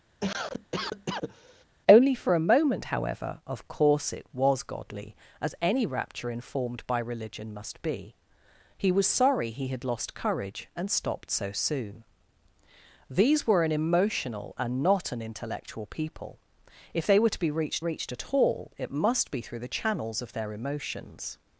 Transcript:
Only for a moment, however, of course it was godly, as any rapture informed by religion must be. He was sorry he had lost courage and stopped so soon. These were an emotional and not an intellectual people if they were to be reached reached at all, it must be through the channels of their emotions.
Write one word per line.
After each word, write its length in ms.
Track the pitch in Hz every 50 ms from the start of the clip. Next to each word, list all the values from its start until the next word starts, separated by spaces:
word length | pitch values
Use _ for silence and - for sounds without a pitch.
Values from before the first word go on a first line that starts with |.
| _ _ _ _ 208 190 - - - - - - - _ - - - - - - - - - - - - - - - - - - _ _ _ _ _
Only 280 | - 208 233 262 277 262
for 180 | - - - 175
a 60 | 165
moment, 460 | 160 180 226 285 330 285 226 - -
however, 540 | - - 120 113 117 113 - - 110 104 - _
of 220 | - 131 - -
course 440 | _ - - 151 147 147 147 - -
it 140 | - - - _ -
was 300 | 127 131 139 135 127 -
godly, 520 | - 110 - - _ - 104 104 101 - - - - - -
as 140 | - 151 - _
any 240 | 170 175 226 269 240
rapture 460 | 147 131 120 110 - - - - 120
informed 500 | 117 120 - - - 139 127 120 123 117 -
by 100 | - 123
religion 560 | 120 117 117 120 117 110 107 - - 110 110 104
must 280 | 104 104 - - - -
be. 320 | 165 131 95 90 107 - _ _ _ _ _ _ _ _ _ _ _ _
He 160 | _ - 190
was 140 | 180 196 190
sorry 460 | - - - 247 277 277 185 120 113
he 160 | 113 127 135
had 160 | 131 131 123 139
lost 320 | 127 120 - - - _
courage 520 | - - 220 190 135 101 98 - - - _ _
and 140 | - 185 202
stopped 400 | - - - 135 - - - -
so 220 | - - 101 98
soon. 520 | 104 - - - 151 135 117 101 101 107 113 _ _ _ _ _ _ _ _ _ _ _ _ _ - - - - - _ _
These 380 | _ 127 151 214 277 302 294 -
were 180 | - 208 175 165
an 80 | 156
emotional 840 | 156 151 156 165 175 175 196 214 - - - 127 113 104 104 - -
and 240 | - 127 120 123 131
not 300 | 143 180 202 185 - -
an 100 | - 117
intellectual 640 | 113 110 110 - - 113 110 - _ - - 117 107
people 540 | - - - 156 156 _ - 95 87 - _ _ _ _ _ _ - - - - -
if 140 | - 170 -
they 140 | - 196 202
were 100 | 226 220
to 100 | - -
be 120 | 180 156
reached 340 | 147 160 160 - - -
reached 320 | 165 170 160 - - -
at 220 | 123 - - - -
all, 400 | 277 240 151 - - - - - -
it 100 | 131 -
must 400 | - 147 175 226 254 247 - -
be 140 | - 123 117
through 160 | - 120 117
the 100 | 117 123
channels 540 | - - - 220 208 160 113 113 110 - 123
of 100 | 113 -
their 200 | 113 110 104 104
emotions. 840 | 107 120 139 147 147 - - - 98 92 85 82 - - - - _ _ _ _